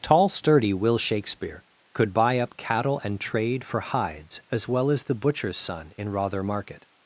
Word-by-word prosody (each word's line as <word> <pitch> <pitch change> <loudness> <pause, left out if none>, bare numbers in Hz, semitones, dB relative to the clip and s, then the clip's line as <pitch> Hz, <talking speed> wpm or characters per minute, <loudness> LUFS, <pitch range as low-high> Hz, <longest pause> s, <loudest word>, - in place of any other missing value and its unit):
Tall 175 +6 +6
sturdy 150 - +4
Will 115 +5 +2
Shakespeare 110 -2 -3 0.3
could 110 -3 +2
buy 115 +4 +4
up 120 - -3
cattle 130 +5 0
and 100 -1 -5
trade 120 +4 -1
for - - -3
hides 75 +1 -4
as 115 -5 -2
well 125 +3 +1
as 145 -4 +1
the 140 - -1
butcher's 110 -6 -1
son 80 -3 -5
in 105 0 -7
Rother 100 -1 -2
Market. 105 +1 -6
110 Hz, 180 wpm, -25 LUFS, 100-125 Hz, 0.3 s, Tall